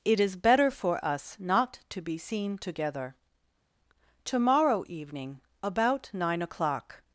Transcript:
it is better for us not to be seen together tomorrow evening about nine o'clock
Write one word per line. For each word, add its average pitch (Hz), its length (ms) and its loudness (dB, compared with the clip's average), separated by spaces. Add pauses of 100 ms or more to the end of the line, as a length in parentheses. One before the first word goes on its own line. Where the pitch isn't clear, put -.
it 220 160 4
is 202 160 2
better 254 360 6
for - 340 -2
us 147 340 -4
not 196 400 0 (100)
to 185 120 -10
be 165 160 -6
seen 202 400 -6
together 147 580 -4 (1080)
tomorrow 254 640 2
evening 143 520 -10 (220)
about 226 500 0
nine 170 300 0
o'clock 151 600 -4 (120)